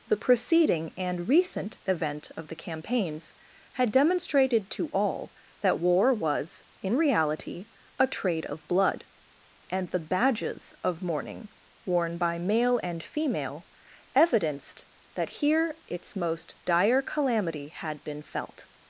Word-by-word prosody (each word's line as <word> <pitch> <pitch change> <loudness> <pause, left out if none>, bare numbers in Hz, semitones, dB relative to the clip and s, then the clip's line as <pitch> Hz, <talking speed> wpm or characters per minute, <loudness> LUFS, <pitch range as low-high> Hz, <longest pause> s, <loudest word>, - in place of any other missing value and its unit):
The 435 - +2
preceding 245 - +4
and 180 -1 -3
recent 300 - +2
event 155 -6 -2
of 160 - -9
the 160 - -8
campaigns 165 0 -2 0.4
had 250 -3 +1
demonstrated 270 - +3
to - - -2
all 300 - -2 0.3
that - - +2
war 180 +9 +4
was, 160 -6 0 0.2
in 200 +5 0
reality, 190 - +1 0.3
a 260 - +5
trade 170 -10 -1
of 150 +1 -8
blood, 190 +2 +1 0.6
and 185 -2 -2
the 180 - -1
badges 215 +9 0
of 175 0 -1
mourning, 180 +5 -5 0.3
worn 170 -2 0
by 170 -1 0
male 230 +7 +2
and 170 -2 -4
female, 300 - -3 0.5
evidenced 170 - +2 0.3
that - - -2
here 315 +1 +1
its 175 +3 0
most 165 -3 -2
dire 205 +10 +4
calamity 215 - -1
had 155 -2 -7
been 150 0 -7
felt. - - -8
185 Hz, 130 wpm, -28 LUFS, 165-250 Hz, 0.6 s, a